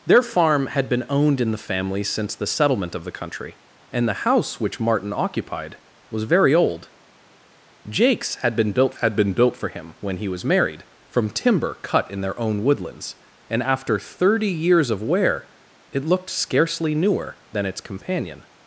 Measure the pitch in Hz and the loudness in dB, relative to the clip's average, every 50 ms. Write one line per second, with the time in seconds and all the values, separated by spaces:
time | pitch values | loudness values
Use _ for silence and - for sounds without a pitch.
0 | _ 143 185 240 240 - - 185 165 156 151 143 135 - - 143 131 113 123 120 | _ 6 4 4 4 2 2 2 4 4 4 2 0 0 -2 -2 0 0 0 -2
1 | 120 - 139 143 147 151 143 123 120 113 110 104 - - 98 92 95 95 95 101 | 0 0 2 4 4 4 4 4 2 0 0 -4 -4 -4 -2 -2 0 0 -2 -2
2 | 101 - - - 104 101 - - 107 - - - 151 143 131 104 90 87 - 90 | -2 -2 -2 -2 -4 -4 -4 -6 -4 -4 0 2 2 2 2 0 -2 -4 -6 -6
3 | 82 92 - - - 82 - - 73 78 - _ _ _ _ _ - _ - 120 | -8 -8 -10 -10 -10 -10 -8 -10 -10 -12 -14 _ _ _ _ _ -18 _ -2 -2
4 | 120 113 98 - - 233 269 240 - - - - 110 98 - - 113 117 113 98 | 0 0 -2 -2 0 2 2 2 2 -2 -4 -2 -2 -2 -2 0 2 2 2 2
5 | 95 104 98 107 160 196 - - 98 - - 80 78 80 - - _ _ _ _ | 0 -4 -2 -2 -2 -2 -2 -4 -4 -4 -8 -8 -8 -10 -12 -16 _ _ _ _
6 | _ _ 110 110 107 113 160 190 185 135 143 170 170 107 85 85 - - - _ | _ _ -4 -4 0 2 4 4 4 4 4 4 2 2 0 -4 -10 -18 -20 _
7 | _ _ _ _ _ _ _ _ _ _ _ _ _ _ _ _ _ 104 107 147 | _ _ _ _ _ _ _ _ _ _ _ _ _ _ _ _ _ -8 0 2
8 | 226 277 156 - - - - - - 123 113 120 110 107 95 123 135 127 - - | 4 2 2 0 -2 -8 -6 -2 -2 0 2 2 0 2 4 2 2 2 2 0
9 | - 117 107 107 101 101 92 117 123 123 - - - 92 - - 80 85 - _ | -2 0 2 2 2 2 4 4 2 2 2 -2 -8 -8 -8 -10 -14 -14 -14 _
10 | - 98 92 92 104 98 92 90 101 131 180 190 131 85 78 80 - _ _ _ | -6 -4 -4 -4 -4 -4 -4 -4 0 0 2 2 2 0 -4 -10 -18 _ _ _
11 | _ _ - 123 107 107 - - - 247 226 151 95 80 69 - - - - 135 | _ _ 0 0 0 0 -4 0 2 4 4 4 2 -2 -4 -8 -8 0 0 0
12 | - - 101 98 98 95 - - 117 110 107 104 107 135 143 120 92 80 60 - | 0 0 -6 -4 -4 -4 -4 -2 -2 0 0 2 2 2 2 2 0 -10 -10 -10
13 | - - - _ _ _ _ _ _ _ 110 120 117 127 135 - - - 110 98 | -14 -14 -14 _ _ _ _ _ _ _ -4 -2 0 0 -2 -2 0 -2 -2 -2
14 | - - - - 185 196 220 220 214 202 180 160 160 175 180 170 147 120 110 95 | -2 -10 -4 0 2 2 2 2 0 -2 -2 0 2 4 4 4 4 2 -2 -2
15 | 107 120 165 202 196 117 80 69 - - - _ _ _ _ _ _ _ - 139 | 0 0 0 2 2 2 0 -2 -6 -16 -20 _ _ _ _ _ _ _ -6 -4
16 | 135 160 180 185 180 - - - - - - 131 165 160 - - 165 156 151 151 | 0 0 0 0 0 -8 -6 -6 -4 0 2 0 2 0 -2 -4 -2 -2 0 0
17 | 175 208 165 92 76 - - - _ _ - 104 101 95 90 - - - 101 95 | 2 2 0 0 -2 -6 -12 -16 _ _ -4 -2 -2 -2 -6 -8 -10 -10 -10 -8
18 | - - 185 160 104 82 71 71 - _ _ _ _ | -6 -4 -4 -4 -4 -6 -10 -14 -18 _ _ _ _